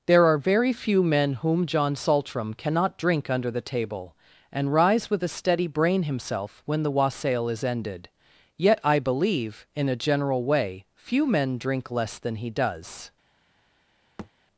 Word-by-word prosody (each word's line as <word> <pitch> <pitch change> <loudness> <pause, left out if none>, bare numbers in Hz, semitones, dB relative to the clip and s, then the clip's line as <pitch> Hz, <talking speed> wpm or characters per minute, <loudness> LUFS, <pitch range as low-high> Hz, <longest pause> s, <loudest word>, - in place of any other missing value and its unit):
There 175 0 +8
are 155 -2 +5
very 220 - +3
few 210 -5 +2
men 145 -4 +2
whom 160 +7 0
John 145 -2 +1
Saltram 135 -7 -1
cannot 165 - -1
drink 165 -5 0
under 125 -2 -1
the 120 +1 -4
table, 105 -9 -6 0.4
and 140 +1 -2
rise 190 +9 +4
with 195 -4 0
a - - -1
steady 180 +2 0
brain 170 +4 +1
himself 120 -8 -6
when 155 +1 -1
the 150 - 0
wassail 135 -3 0
is 115 +2 -4
ended; 110 -8 -5 0.5
yet 205 +6 +5
I 150 0 +4
believe, 130 - -2
in 145 -2 -1
a 130 - -1
general 140 -1 0
way, 100 -10 0
few 280 +5 -1
men 135 - +1
drink 130 0 -4
less 115 -3 -3
than 115 -2 -6
he 120 +2 -7
does. 110 - -5
145 Hz, 160 wpm, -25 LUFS, 120-170 Hz, 0.5 s, There